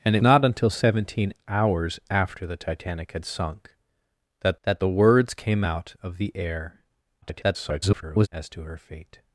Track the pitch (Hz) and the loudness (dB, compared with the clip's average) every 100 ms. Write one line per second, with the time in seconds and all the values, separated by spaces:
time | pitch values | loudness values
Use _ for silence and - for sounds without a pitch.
0 | 110 107 117 143 135 - 113 - 117 107 | 2 4 6 6 4 2 -2 4 4 4
1 | 101 - 101 - - 101 110 85 82 - | 2 -4 -4 -6 -6 0 2 2 -2 -6
2 | _ 98 92 - 87 85 - 80 - 85 | _ 0 0 -6 -10 -8 -8 -6 -6 -8
3 | 80 85 85 - 82 101 - _ _ _ | -8 -10 -10 -6 -6 -6 -20 _ _ _
4 | _ _ _ _ 95 90 - 101 95 92 | _ _ _ _ -4 -2 -4 0 0 4
5 | 107 123 123 - - 104 90 82 - - | 6 6 4 -4 -2 0 0 -4 -8 -12
6 | 92 90 101 - 85 82 82 _ _ _ | -12 -6 -6 -4 -6 -6 -10 _ _ _
7 | _ _ - - 101 92 - 76 98 101 | _ _ -14 -4 -2 -2 -6 -2 0 0
8 | 80 85 104 82 - - 80 85 _ 82 | 0 0 0 -2 -12 -14 -14 -14 _ -20
9 | 80 - _ | -18 -20 _